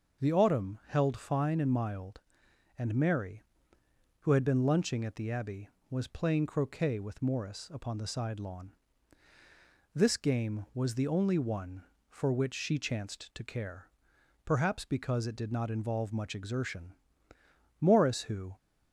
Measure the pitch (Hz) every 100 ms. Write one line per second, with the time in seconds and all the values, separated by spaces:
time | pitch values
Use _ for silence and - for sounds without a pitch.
0 | _ _ 139 170 214 139 98 104 - 147
1 | 139 131 - 139 147 160 139 123 113 98
2 | 95 - _ _ _ _ _ - 120 113
3 | 160 156 95 107 _ _ _ _ _ _
4 | _ _ - 135 131 131 127 160 170 120
5 | 113 - 110 120 107 98 101 _ _ 131
6 | 120 - 165 156 151 - 139 - 160 110
7 | 101 - 131 131 98 104 - 143 - 110
8 | 107 - 113 104 101 90 92 _ _ _
9 | _ _ _ - - - - _ _ 143
10 | 226 - 147 123 110 107 101 123 127 117
11 | 139 165 196 180 117 104 90 95 - _
12 | _ - 139 127 135 - - 151 - 113
13 | 98 - - - 117 123 101 90 - _
14 | _ _ _ _ - 147 175 - - 131
15 | - 123 117 113 113 117 113 110 110 113
16 | 110 110 107 104 98 127 127 90 87 -
17 | _ _ _ - _ _ _ _ 165 220
18 | 143 120 - 101 95 92 _ _ _